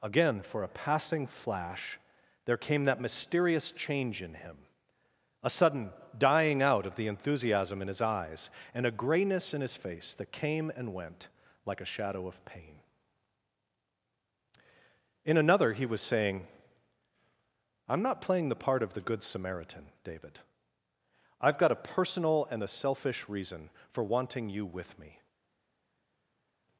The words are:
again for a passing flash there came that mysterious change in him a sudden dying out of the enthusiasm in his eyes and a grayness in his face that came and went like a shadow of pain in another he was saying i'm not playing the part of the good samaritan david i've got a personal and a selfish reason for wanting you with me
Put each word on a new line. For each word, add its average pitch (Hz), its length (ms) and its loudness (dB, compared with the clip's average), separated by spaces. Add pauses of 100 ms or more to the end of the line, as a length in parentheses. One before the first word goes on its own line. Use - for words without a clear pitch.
again 110 400 4
for 107 220 -6
a 90 60 -6
passing 151 580 -2
flash 92 720 -6 (460)
there 120 120 2
came 147 280 0
that 131 160 2
mysterious 165 720 0
change 127 500 -4
in 85 140 -10
him 80 220 -14 (840)
a 127 60 2
sudden 139 420 4 (260)
dying 143 440 6
out 120 260 4
of 90 80 -6
the 113 120 -2
enthusiasm 104 720 0
in 95 60 -4
his 95 140 -4
eyes 95 480 -2 (240)
and 120 120 -2
a 120 60 4
grayness 175 600 0
in 147 80 -2
his 131 140 -6
face 87 400 -10
that - 160 -10
came 156 400 -2
and 120 220 -8
went 87 340 -10 (380)
like 98 140 -4
a 95 60 -10
shadow 98 420 -4
of 90 180 -12
pain 78 340 -18 (2500)
in 156 140 4
another 156 360 8
he 120 120 0
was 113 160 -2
saying 101 460 0 (1400)
i'm 135 140 0
not 262 200 -2
playing 175 280 0
the 120 60 0
part 131 260 0
of 104 140 -2
the 104 60 -4
good 107 200 -4
samaritan 90 680 -8 (140)
david 80 360 -12 (1000)
i've 147 200 4
got 165 120 6
a - 120 -2
personal 160 680 2
and 110 140 -4
a 98 40 -2
selfish - 600 -4
reason 90 400 -6 (220)
for 120 120 -2
wanting 120 460 -2
you 101 160 -4
with 87 320 -10
me 76 240 -20 (1600)